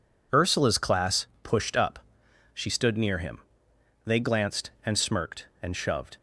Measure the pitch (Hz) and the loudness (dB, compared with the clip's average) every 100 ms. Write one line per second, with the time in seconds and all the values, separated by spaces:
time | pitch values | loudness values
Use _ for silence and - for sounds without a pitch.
0 | _ _ _ 135 180 - 135 - - 95 | _ _ _ 2 4 4 4 2 2 2
1 | 92 - - _ - 107 - 123 101 - | 2 -2 -4 _ -2 -2 0 0 0 -2
2 | _ _ _ _ _ - 104 - 120 110 | _ _ _ _ _ -8 -6 0 2 2
3 | 107 92 85 57 _ _ _ _ _ _ | -2 -2 -6 -10 _ _ _ _ _ _
4 | - 113 123 113 104 - - _ - 104 | 0 0 2 0 0 -4 -10 _ -2 -2
5 | - 104 80 - - _ 90 87 - 76 | 0 -2 -2 -10 -18 _ -8 -4 -2 -4
6 | 62 - | -6 -18